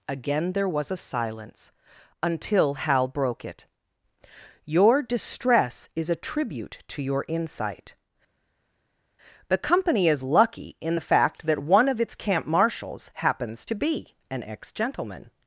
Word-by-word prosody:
Again 145 +6 -3
there 200 0 0
was 150 0 -2
a 190 - -3
silence, 110 -7 -2 0.5
until 170 -2 +2
Hal 135 -2 +1
broke 130 -2 -3
it. - - -10 1.0
"Your 205 - +5
distress 240 - +3
is 165 +1 -1
a 170 - +2
tribute 305 - -5
to 145 - -4
your 135 +1 -2
insight. 165 -1 -4 1.5
The - - +3
company 340 - +2
is 150 -4 +3
lucky 220 - +2
in 165 +1 -2
the 165 -1 -3
fact - - +2
that 155 -2 0
one 200 - +6
of 250 -4 -1
its 230 - +2
camp 195 -6 -1
marshals 170 +9 0
happens 115 -3 -2
to 225 - -3
be 300 +8 -3
an 130 -2 -5
ex 110 0 -4
gentleman." 235 +5 -5
165 Hz, 140 wpm, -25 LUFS, 140-220 Hz, 1.5 s, one